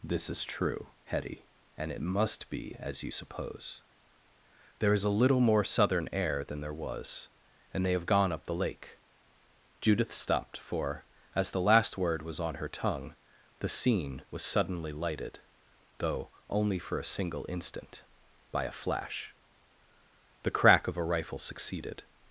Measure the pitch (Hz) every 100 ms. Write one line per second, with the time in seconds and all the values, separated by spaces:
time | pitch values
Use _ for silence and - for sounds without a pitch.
0 | 82 85 - 82 - - 85 - - _
1 | - 78 71 - - _ _ - 80 62
2 | 80 95 107 - - 65 57 - - 67
3 | - - - - 69 - - - _ _
4 | _ _ _ _ _ _ - _ 104 104
5 | 101 101 127 131 120 107 98 - 101 90
6 | 80 95 85 71 71 73 73 78 73 58
7 | - - - _ _ _ _ 95 92 90
8 | 85 101 98 80 - 85 87 - - -
9 | _ _ _ _ _ _ _ _ 107 104
10 | 113 - - 76 - - - 85 71 73
11 | - _ _ 92 92 95 92 113 110 -
12 | 87 80 80 80 82 76 - - 107 76
13 | 67 - _ - _ _ 98 - 131 104
14 | 71 67 - 85 - 107 90 87 78 76
15 | 85 76 58 - - _ _ _ _ _
16 | 82 69 - - - 107 104 92 - 78
17 | - - 90 76 - 90 - - - -
18 | - - _ _ _ 71 67 - - 76
19 | - - - - _ _ _ _ _ _
20 | _ _ _ _ 104 - 113 92 - 87
21 | 82 85 80 - - - - 82 - -
22 | - _ -